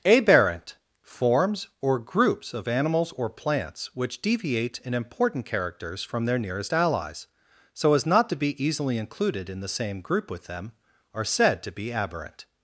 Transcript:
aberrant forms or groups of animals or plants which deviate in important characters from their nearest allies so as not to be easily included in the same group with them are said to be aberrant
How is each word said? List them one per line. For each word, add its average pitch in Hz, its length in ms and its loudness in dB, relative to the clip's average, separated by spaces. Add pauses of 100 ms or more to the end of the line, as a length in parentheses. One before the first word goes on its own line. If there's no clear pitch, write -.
aberrant 165 720 4 (260)
forms 151 640 0 (120)
or 135 200 2
groups 170 560 0
of 107 120 -4
animals 156 440 2
or 120 180 -4
plants - 680 -4
which 127 260 -4
deviate 143 580 -2
in 123 160 -4
important 123 500 -2
characters 90 580 -4
from 117 220 -2
their 123 140 0
nearest 98 340 -4
allies 135 540 -2 (480)
so 151 180 2
as 143 140 2
not 202 240 4
to 160 60 -2
be 143 260 -4
easily 139 340 -2
included 107 540 -4
in 95 100 -8
the 95 80 -8
same 101 320 -6
group 196 300 -4
with 87 160 -8
them 87 260 -10 (400)
are 110 120 -6
said 131 400 2
to 95 80 -10
be 107 200 -8
aberrant 92 540 -6 (180)